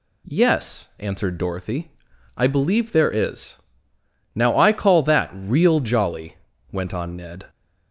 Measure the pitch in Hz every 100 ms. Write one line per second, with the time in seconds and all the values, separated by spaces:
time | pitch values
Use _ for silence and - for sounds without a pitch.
0 | _ _ - 151 240 98 - - - _
1 | 101 95 95 87 90 87 - 131 170 _
2 | _ - - - 127 139 143 214 226 160
3 | 135 107 90 82 - - _ _ _ _
4 | _ _ _ 107 120 110 180 214 202 175
5 | 139 147 82 95 95 139 175 160 113 117
6 | 95 82 80 - _ _ _ 98 92 92
7 | 85 87 87 90 - _ _ _ _